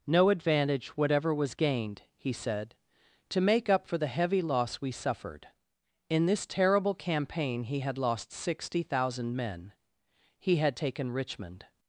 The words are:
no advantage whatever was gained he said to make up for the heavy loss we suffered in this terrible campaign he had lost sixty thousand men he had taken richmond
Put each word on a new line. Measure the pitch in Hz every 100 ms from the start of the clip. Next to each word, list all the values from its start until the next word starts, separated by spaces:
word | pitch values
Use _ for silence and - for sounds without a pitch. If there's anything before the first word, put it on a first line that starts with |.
| -
no | 170 185
advantage | 190 165 151 143 139 - -
whatever | 143 147 160
was | 151 143
gained | - 151 127 107 101 _ _
he | 135
said | 120 - 107 110 _ _ _ _ _ _
to | 190
make | 185 233 240
up | 190 -
for | 165
the | 147
heavy | 123 175 190
loss | 165 131 120 -
we | 135
suffered | 123 139 117 90 76 - _ _ _ _ _ _
in | 160 170
this | 208 -
terrible | - 185 202 196
campaign | 190 - 156 143 170 139 120
he | 117 139
had | 135 131
lost | 127 117 -
sixty | - - 160 - 175
thousand | 165 135 131 123 120 123
men | 117 87 95 _ _ _ _ _ _ _
he | - 165
had | 151 123
taken | 143 - 127
richmond | 123 127 - 87 90 - _